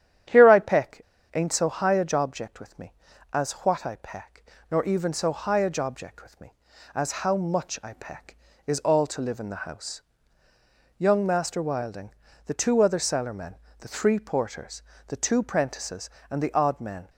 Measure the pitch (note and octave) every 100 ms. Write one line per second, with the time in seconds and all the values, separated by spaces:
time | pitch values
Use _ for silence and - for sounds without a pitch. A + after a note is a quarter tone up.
0 | _ _ - A#3+ A#3 G#3 - E3+ B2+ -
1 | - _ _ - E3+ - D#3+ - F#3+ G3
2 | F3 D3 C#3 - A2 - G2+ - F2+ _
3 | _ - - C#3+ C#3 - F#3+ F3 C3 G#2+
4 | - F#2+ - - _ - _ D#3+ F#3 F#3+
5 | E3+ D#3 E3+ D3+ - G#3 F#3+ D#3+ C3+ C3
6 | - - - _ - _ _ - - -
7 | C#3+ - F#3 G3 F3 F3 - - A2+ A2
8 | - - - _ _ _ - C#3+ - D#3
9 | D3 - B2 A#2 G#2 F#2+ - D#2 - -
10 | _ _ _ _ _ _ _ _ _ _
11 | F#3 G3+ G3 F3 E3+ F3+ D3+ C3 A#2 G2+
12 | G2+ - _ - - D3 - A#3 G3+ F#3
13 | - C#3 B2 G2+ F2 - - - - -
14 | G#3+ G#3+ G#3+ C#3 A2+ - - - - -
15 | - C#3 - A#3+ - F3 C3+ - - F#2
16 | - - - C#3 D3+ - D3 C#3 A2+ F#2+
17 | F2